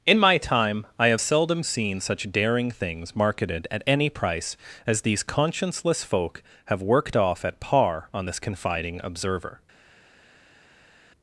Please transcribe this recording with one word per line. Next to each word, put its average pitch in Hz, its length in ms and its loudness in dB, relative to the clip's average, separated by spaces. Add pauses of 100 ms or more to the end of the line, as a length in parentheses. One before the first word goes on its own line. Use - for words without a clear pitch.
In 202 140 6
my 190 220 6
time 107 480 0 (100)
I 117 120 6
have 113 120 4
seldom 165 420 0
seen 101 380 -4
such 101 320 -4
daring 117 400 0
things 82 420 -8
marketed 104 560 0
at - 160 -6
any 143 220 2
price 85 480 -4 (300)
as 110 160 0
these 104 200 0
conscienceless 165 840 -2
folk 87 360 -2 (240)
have 95 160 -2
worked 120 360 2
off 92 260 2
at - 160 -6
par 95 540 2
on 98 140 -4
this 104 140 -6
confiding 87 600 -4
observer. 90 600 -6 (1600)